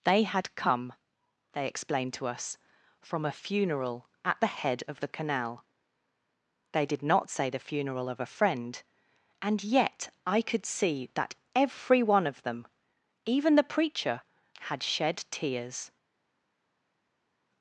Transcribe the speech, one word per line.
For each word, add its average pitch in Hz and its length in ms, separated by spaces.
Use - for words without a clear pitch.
They 202 200
had 190 320
come, 123 380
they 139 140
explained 131 460
to 135 140
us, - 300
from 160 240
a 147 140
funeral 143 720
at 180 140
the - 140
head 127 340
of 147 120
the 143 80
canal. 127 560
They 151 160
did 143 160
not 165 260
say 135 220
the 127 160
funeral 135 420
of 123 100
a 123 140
friend, 123 480
and 208 200
yet 220 480
I 208 160
could - 240
see 143 500
that - 200
every 254 480
one 202 260
of - 160
them, 120 220
even 285 300
the 285 180
preacher, 214 480
had 135 120
shed - 480
tears. 127 600